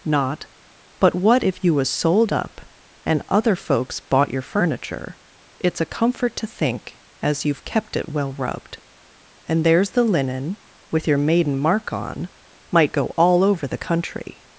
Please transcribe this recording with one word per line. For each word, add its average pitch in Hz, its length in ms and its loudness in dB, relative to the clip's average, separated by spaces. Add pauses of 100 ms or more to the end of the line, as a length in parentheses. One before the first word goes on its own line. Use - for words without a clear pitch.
Not 143 440 -2 (540)
but 180 140 4
what 214 280 2
if - 200 -2
you 175 100 4
was 139 160 0
sold 190 420 2
up, - 300 -6 (460)
and 160 200 0
other 208 280 2
folks 127 440 -2
bought 135 320 0
your 131 120 -4
furniture, - 760 -4 (420)
it's - 220 -2
a 160 40 0
comfort 240 500 -2
to - 120 -8
think - 520 -4 (240)
as 147 200 -2
you've 143 220 -4
kept - 320 -4
it - 100 -4
well 139 260 -4
rubbed. - 440 -8 (720)
And 160 160 2
there's 170 280 4
the 240 120 2
linen, 139 540 -2 (340)
with 160 160 0
your 143 100 4
maiden 151 400 2
mark 165 360 0
on, 107 340 -6 (420)
might 160 220 2
go 131 260 -2
all 180 280 4
over 196 200 0
the 123 120 -6
country. - 640 -6 (140)